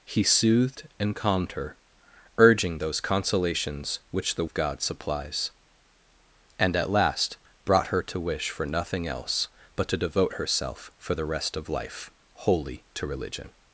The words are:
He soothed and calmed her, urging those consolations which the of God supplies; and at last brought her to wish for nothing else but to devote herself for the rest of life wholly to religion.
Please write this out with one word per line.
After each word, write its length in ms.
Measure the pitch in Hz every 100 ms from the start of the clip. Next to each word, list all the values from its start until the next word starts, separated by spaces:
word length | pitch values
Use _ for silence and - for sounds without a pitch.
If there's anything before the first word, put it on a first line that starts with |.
He 180 | - 110
soothed 640 | 98 - 110 113 127 - - _
and 160 | 104
calmed 380 | 104 107 95 90
her, 240 | - 71 - _ _ _ - - -
urging 400 | 113 107 92 80
those 240 | 78 76
consolations 1000 | - 98 - 98 87 82 - 71 71 - _
which 260 | 92 -
the 100 | -
of 120 | 82
God 280 | - 76 71
supplies; 680 | - 76 - 73 73 - - _ _ _ _ _ _ _ _ _ _ -
and 180 | 95 85
at 140 | -
last 460 | 101 85 - - - _ _
brought 240 | - 95 -
her 140 | 92
to 180 | - 92
wish 300 | 85 80 -
for 160 | - 73
nothing 400 | 80 - 92 82
else 420 | 64 60 - - _ - -
but 120 | -
to 80 | 90
devote 380 | 85 95 92
herself 580 | - 78 - 67 - - _
for 160 | -
the 100 | 80
rest 320 | 78 78 - -
of 120 | 76
life 420 | 67 - - - _ _
wholly 500 | - - 87 69 - _
to 120 | - 71
religion. 440 | 69 57 - - _ _